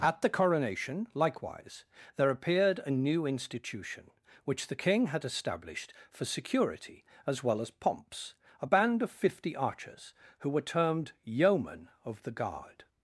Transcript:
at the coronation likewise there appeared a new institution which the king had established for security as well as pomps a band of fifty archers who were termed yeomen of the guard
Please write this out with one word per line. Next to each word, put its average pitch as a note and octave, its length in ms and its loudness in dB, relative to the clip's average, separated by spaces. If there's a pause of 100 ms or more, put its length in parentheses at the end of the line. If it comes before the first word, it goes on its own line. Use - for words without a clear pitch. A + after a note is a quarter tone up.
at D#3+ 220 2
the G3 80 4
coronation D#3+ 800 2
likewise - 720 -4 (300)
there C#3 160 4
appeared F3+ 480 2
a - 100 -8
new C#3+ 380 2
institution A#2 800 -6 (360)
which - 200 -2
the C#3 100 -6
king G#3 320 4
had D3+ 160 -2
established F2 680 -6 (160)
for - 160 -6
security - 800 -2 (220)
as C3+ 160 -2
well A2 180 2
as A2+ 80 -4
pomps - 640 -6 (280)
a - 40 -4
band G#3+ 380 4
of A3+ 100 -2
fifty - 460 -2
archers - 560 -6 (260)
who C#3+ 100 -2
were C#3+ 120 2
termed D#3+ 500 0 (140)
yeomen A#2 640 2 (160)
of A2 180 -8
the B2 80 -6
guard F#2+ 540 -8 (180)